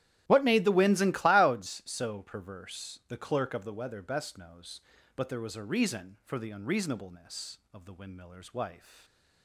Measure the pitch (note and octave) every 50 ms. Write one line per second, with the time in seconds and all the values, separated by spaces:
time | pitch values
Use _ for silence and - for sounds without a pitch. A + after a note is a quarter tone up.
0 | _ _ _ _ _ - G#3+ C#4 C#4 B3 A3+ A3 F3 G#3 F#3+ F3+ F#3+ G3+ G3+ F3
1 | G3 F#3+ E3+ - - E3 F#3 G3+ F#3 C#3+ B2 G#2 F#2 - - - _ - - -
2 | B2+ A2+ G#2+ G2 F#2 - - G#2 F#2 F#2+ F#2+ F2+ F2+ - - - - - - -
3 | _ _ A#2+ - - - D#3 C#3 C3 - - A2+ F#2+ A2 G#2 G#2 B2 C3 A2+ G2+
4 | F#2 - C3 D3+ - - - G2 F2 E2+ E2+ F2 E2+ - - - _ _ _ _
5 | _ _ _ - C3 C3 C3+ A#2+ A2+ G#2+ F#2+ A2 G#2 G#2 F3+ A#3+ B3 F#3 B2 G2+
6 | F2+ F#2 G#2 _ _ - D3 B2 A2+ A2 G#2 G2+ G2+ B2 F3+ A3 F#3+ D#3+ B2+ G2+
7 | G2 F#2 F2+ E2+ E2 - - - - - - _ _ _ - G#2 E2+ F#2+ F#2 E2+
8 | G2 G2 F#2 F2+ F2+ F2 F2+ F#2 F2+ - - B2 A#2 F#2 E2+ E2+ _ - - -
9 | _ _ _ _ _ _ _ _